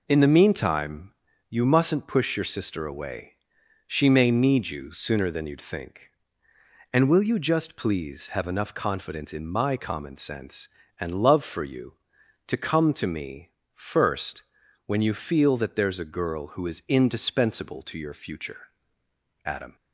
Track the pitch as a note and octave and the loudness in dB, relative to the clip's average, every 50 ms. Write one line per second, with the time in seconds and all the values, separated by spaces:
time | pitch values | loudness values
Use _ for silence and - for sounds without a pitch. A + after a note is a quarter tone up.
0 | _ - C#3+ C#3+ C#3+ C#3+ D3+ E3 F#3+ G#3+ G3+ - A#2 F2+ D#2 D2+ D2 D2 D2+ D2+ | _ 4 6 6 8 8 8 8 8 6 6 2 0 0 0 0 -2 -4 -8 -12
1 | F2 G2+ _ _ _ _ _ _ _ _ A2+ A#2 A#2+ C3 D3+ E3 E3 - D#3+ C#3 | -14 -18 _ _ _ _ _ _ _ _ -2 0 2 4 4 4 4 2 -2 -4
2 | - - - C3+ A#2+ - - G#2 F#2 - - G2+ F2+ - - D#2 D#2 D2+ C#2+ C#2+ | -4 0 0 0 0 0 -4 -6 -6 -4 -6 -6 -6 -8 -8 -8 -8 -8 -8 -8
3 | D2 C#2 B1+ A1+ - - _ _ _ _ _ _ _ _ _ _ _ _ - - | -8 -8 -10 -12 -14 -18 _ _ _ _ _ _ _ _ _ _ _ _ -2 2
4 | D3 C3+ C3+ C3+ B2 A#2+ A#2+ A#2+ B2+ C3+ C#3 C3 F#2+ - D2+ C#2 C2+ C#2+ E2 - | 4 6 6 6 6 4 4 4 4 4 4 2 0 -2 -10 -10 -12 -12 -10 -8
5 | - - A2+ G#2+ F#2+ F2+ D#2+ D#2+ D#2+ D2+ C#2+ C2+ - - - D2+ B1+ - _ - | -2 0 0 0 0 -2 -2 -4 -6 -8 -10 -12 -12 -10 -10 -10 -10 -12 _ -20
6 | - _ _ _ _ _ _ _ _ _ _ _ _ _ _ _ - _ - B2+ | -20 _ _ _ _ _ _ _ _ _ _ _ _ _ _ _ -16 _ 2 2
7 | C3+ C3+ D#3+ F#3+ G#3 G#3+ A#3 G3+ C#3+ D#3 E3 E3 - - _ - - A2+ G2+ F2+ | 4 6 6 4 4 2 0 0 0 0 0 0 -2 -6 _ -4 0 0 0 0
8 | E2 D2 C#2 - - - - G2+ E2+ F2 F2+ G2+ G#2 - - - - G#2 G2 F#2 | -2 -6 -10 -12 -14 -6 -6 -4 -4 -2 -2 -4 -4 -4 -6 -4 -4 -4 -4 -4
9 | - - D#2 D#2 D2+ - - D#2 D#2+ D#2+ F2 A2 B2+ C#3+ C3+ B2 - - F2 D#2 | -6 -8 -8 -8 -8 -8 -8 -8 -8 -4 -2 -2 -2 -2 -2 -6 -4 -6 -6 -6
10 | C#2+ C#2+ C#2 - - - D2 C#2 B1+ C2+ - - - _ _ _ _ _ _ _ | -6 -10 -12 -12 -10 -10 -10 -12 -10 -10 -10 -12 -12 _ _ _ _ _ _ _
11 | F2+ E2+ F2 F#2+ G#2+ C3 D3+ D3+ C#3 - - F2+ D2+ C2+ C2 B1 A#1+ C2 _ _ | -8 -6 -2 2 6 6 6 4 2 -6 -8 -8 -8 -8 -8 -12 -14 -14 _ _
12 | _ _ _ _ _ _ _ _ _ - - - - - - D#3+ D#3+ D#3 C#3 - | _ _ _ _ _ _ _ _ _ -6 -6 -4 -2 0 2 4 4 4 2 0
13 | - F#2 E2 D#2 C#2+ C2+ C2+ C#2+ E2+ _ _ _ _ _ _ - - - - E3 | -2 -4 -4 -6 -8 -10 -12 -14 -18 _ _ _ _ _ _ -20 -18 -2 2 2
14 | C3 E2+ C2+ - - - - - _ _ _ _ _ _ _ _ _ - G#2 G#2 | 2 2 2 -2 -8 -8 -10 -14 _ _ _ _ _ _ _ _ _ -2 0 2
15 | G#2+ G#2+ G#2+ - - - F3 D#3 D3 C#3+ C3 A#2 A2+ G2+ _ G#2+ G2+ G2 F2+ F#2 | 2 0 0 -2 -4 0 2 4 4 4 4 2 -2 -2 _ 0 0 0 -2 -4
16 | E2+ D#2 D#2 F2+ F2 E2 D#2+ D#2 D2 D2 - F#2+ F2 F2 D#2+ - _ - C#3+ C3 | -8 -8 -4 -4 -4 -4 -4 -6 -8 -8 -8 -6 -6 -6 -6 -8 _ 2 4 4
17 | C3 A#2+ A#2+ A2+ - - - - B2 A2 - - - - - C#2 - - - D#2+ | 4 4 2 -2 -4 -2 0 0 0 0 0 -6 -8 -8 -12 -14 -12 -12 -10 -10
18 | D2+ D2 - - - - D#2 C#2+ - - - - - _ _ _ _ _ _ _ | -10 -10 -12 -12 -12 -14 -12 -10 -12 -14 -14 -16 -20 _ _ _ _ _ _ _
19 | _ _ _ _ _ _ _ _ _ - C#2+ C2+ C2 B1 _ _ _ _ | _ _ _ _ _ _ _ _ _ -8 -8 -8 -10 -16 _ _ _ _